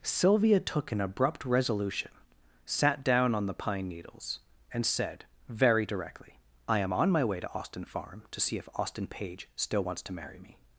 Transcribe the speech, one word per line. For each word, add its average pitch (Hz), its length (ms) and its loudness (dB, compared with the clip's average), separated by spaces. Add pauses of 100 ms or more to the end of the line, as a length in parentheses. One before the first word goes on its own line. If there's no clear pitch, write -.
Sylvia 202 560 6
took - 320 -2
an 107 100 0
abrupt 127 440 0
resolution, 123 640 0 (540)
sat 143 380 0
down 123 320 4
on 104 100 0
the 98 80 -2
pine 95 340 -4
needles, - 520 -10 (320)
and 120 140 -2
said, 82 400 -4 (240)
very 113 360 4
directly, - 540 -8 (280)
"I 110 120 2
am 95 140 0
on 139 180 4
my 160 120 4
way 101 160 0
to - 140 -6
Austin - 320 -6
Farm - 460 -8
to - 80 -10
see - 180 -2
if - 180 -8
Austin 101 320 -4
Page - 480 -10
still - 280 0
wants 90 220 -4
to - 80 -10
marry 87 260 -10
me." - 220 -20 (180)